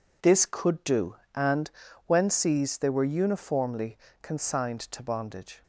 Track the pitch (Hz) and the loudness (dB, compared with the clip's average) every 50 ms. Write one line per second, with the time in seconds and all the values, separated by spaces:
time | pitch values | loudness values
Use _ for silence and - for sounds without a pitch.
0 | _ _ _ _ - 175 190 190 - - - - - 175 170 - _ - 135 113 | _ _ _ _ 6 6 6 6 4 0 -2 -2 0 0 0 0 _ 0 0 2
1 | 90 90 113 - _ _ - 139 139 139 143 151 151 - _ - - - - - | 0 -2 -8 -16 _ _ -6 -2 0 0 0 0 -2 -6 _ -20 -20 -20 -20 -20
2 | _ - 170 175 190 202 - - - 175 151 143 139 135 - - - 139 131 135 | _ 2 4 4 4 2 0 0 2 2 2 2 0 -2 -2 -2 -2 0 2 2
3 | 135 139 147 170 190 202 202 - - - 151 135 127 123 120 113 110 113 113 _ | 0 0 0 0 0 0 -2 -4 -4 -2 -2 0 0 -2 -2 -4 -6 -6 -8 _
4 | - - _ _ - - 156 143 - - - 135 123 123 117 110 - - - - | -20 -20 _ _ -10 -8 -6 -4 -4 -4 -2 -2 -4 -4 -6 -8 -10 -12 -14 -12
5 | 120 117 113 113 113 110 101 95 90 - - - _ | -4 -4 -4 -4 -4 -8 -10 -12 -14 -16 -20 -20 _